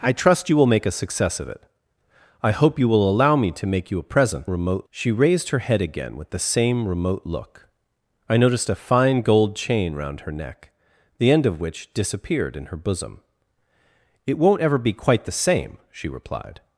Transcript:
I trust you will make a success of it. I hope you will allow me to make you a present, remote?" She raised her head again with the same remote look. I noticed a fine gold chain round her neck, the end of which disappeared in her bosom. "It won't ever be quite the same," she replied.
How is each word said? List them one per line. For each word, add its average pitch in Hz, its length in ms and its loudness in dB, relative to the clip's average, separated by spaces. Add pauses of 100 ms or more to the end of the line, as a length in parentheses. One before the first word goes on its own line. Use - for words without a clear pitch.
I 127 100 0
trust - 360 2
you 151 80 4
will 143 100 6
make 110 200 2
a 95 40 0
success - 480 -4
of 67 80 -8
it. 55 140 -14 (800)
I 117 100 2
hope 151 280 2
you 123 80 2
will 107 200 4
allow 131 280 4
me 113 160 0
to - 160 -8
make 95 240 -2
you 95 80 -4
a 78 40 -8
present, 107 460 0
remote?" 90 400 -2
She - 220 -4
raised 156 380 2
her 139 100 0
head 107 220 0
again 67 340 -6
with 73 160 -12
the 90 80 -6
same 120 480 0
remote 90 360 -2
look. - 440 -10 (600)
I 113 100 2
noticed 123 320 2
a - 160 -6
fine 127 360 2
gold 107 340 4
chain 95 380 -2
round 71 280 -8
her 76 100 -10
neck, 76 400 -12 (480)
the 120 100 4
end 151 160 4
of 85 140 0
which - 340 -10
disappeared 101 600 -4
in 69 100 -10
her 90 100 -12
bosom. 80 460 -6 (1040)
"It 135 140 -2
won't 180 220 4
ever 143 180 2
be 117 140 0
quite - 320 0
the - 140 -8
same," 92 380 -2 (140)
she - 160 -10
replied. - 540 -12 (160)